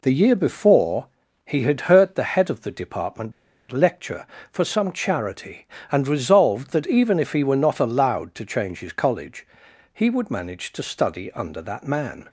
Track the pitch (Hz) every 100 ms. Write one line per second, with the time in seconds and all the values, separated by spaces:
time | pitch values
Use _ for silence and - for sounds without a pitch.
0 | 135 135 226 220 151 - 208 160 85 95
1 | - _ _ _ - 143 123 143 - 185
2 | 190 - 120 - 180 113 104 - 92 101
3 | 90 - 113 - _ _ _ 127 170 -
4 | - 82 - - - - 170 214 196 -
5 | - 156 107 - 101 - _ - - 143
6 | 135 147 127 196 139 104 139 160 151 247
7 | 233 175 139 151 139 135 151 - 120 123
8 | 135 95 87 - 107 - 98 87 90 -
9 | 139 104 76 - _ _ - _ _ -
10 | 233 247 233 101 87 90 - - - -
11 | 101 90 101 - 85 80 85 107 - 147
12 | 131 - -